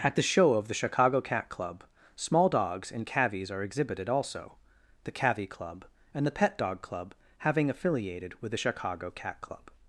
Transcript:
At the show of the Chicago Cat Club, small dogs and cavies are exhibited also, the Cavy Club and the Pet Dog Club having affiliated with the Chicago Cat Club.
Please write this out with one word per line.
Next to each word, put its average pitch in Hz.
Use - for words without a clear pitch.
At 143
the 156
show 160
of 107
the 113
Chicago 127
Cat 113
Club, 90
small 175
dogs 95
and 113
cavies 101
are 98
exhibited 101
also, -
the -
Cavy 107
Club 87
and 143
the 143
Pet -
Dog 95
Club 92
having 147
affiliated 98
with 110
the 110
Chicago 90
Cat -
Club. -